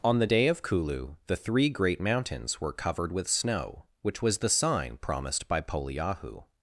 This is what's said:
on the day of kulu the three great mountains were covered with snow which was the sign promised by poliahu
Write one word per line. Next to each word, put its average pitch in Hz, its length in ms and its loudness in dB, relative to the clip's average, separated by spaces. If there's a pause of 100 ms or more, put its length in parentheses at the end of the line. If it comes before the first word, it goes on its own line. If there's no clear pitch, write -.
on 120 140 4
the 117 80 6
day 113 240 6
of 165 160 0
kulu 73 540 0 (100)
the 92 80 0
three 127 340 2
great 92 320 2
mountains 98 600 -2
were 76 120 -2
covered 85 380 -2
with 90 160 -2
snow - 600 -2 (140)
which - 220 -2
was 110 160 2
the 113 100 0
sign 78 500 0
promised 67 500 -4
by 82 120 2
poliahu 71 840 -6 (180)